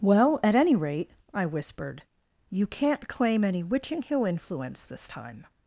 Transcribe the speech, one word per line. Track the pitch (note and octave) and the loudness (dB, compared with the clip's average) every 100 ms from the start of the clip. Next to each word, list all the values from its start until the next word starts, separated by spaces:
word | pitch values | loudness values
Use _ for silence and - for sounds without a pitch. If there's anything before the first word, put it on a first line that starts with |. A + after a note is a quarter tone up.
"Well, | G3 G3+ C4+ D#4 | 6 6 6 4
at | G#3+ | 4
any | A#3 E4+ | 4 6
rate," | A3+ D3+ D3 - _ _ | 4 2 -4 -6 _ _
I | - | -6
whispered, | E3+ E3 - - C#3 C#3 - _ _ _ _ | -4 -4 -8 -12 -12 -12 -20 _ _ _ _
"you | F#3+ | -2
can't | G3+ - C#4+ D4 - | -2 0 0 0 -6
claim | - A#3 A3 | -2 0 2
any | G3+ F3+ | 2 0
Witching | E3+ C4 - D#4+ | -2 -2 -2 -6
Hill | - C#4 | -2 0
influence | G#3 E3+ - D#3+ B2+ - | 0 -2 -6 -8 -8 -12
this | - C3 - | -14 -16 -14
time." | - A#2 A2 - _ | -14 -14 -16 -20 _